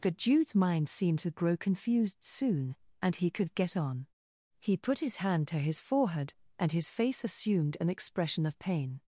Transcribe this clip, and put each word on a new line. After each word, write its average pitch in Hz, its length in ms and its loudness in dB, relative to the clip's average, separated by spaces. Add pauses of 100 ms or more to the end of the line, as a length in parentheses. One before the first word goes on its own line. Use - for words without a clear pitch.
But 175 160 0
Jude's 294 380 2
mind 175 340 4
seemed 170 300 2
to 180 100 -2
grow 170 260 0
confused 208 680 0
soon, 143 520 0 (280)
and 185 120 2
he 175 140 0
could 170 240 -2
get 180 240 -2
on. 131 300 -4 (500)
He 190 200 0
put 277 220 -2
his 277 160 -4
hand 175 320 0
to 165 100 -4
his 151 220 0
forehead, 170 520 0 (260)
and 160 140 0
his 165 160 0
face 247 340 -2
assumed 185 580 0
an 170 100 2
expression 165 560 -2
of 151 140 -4
pain. 139 400 -2 (160)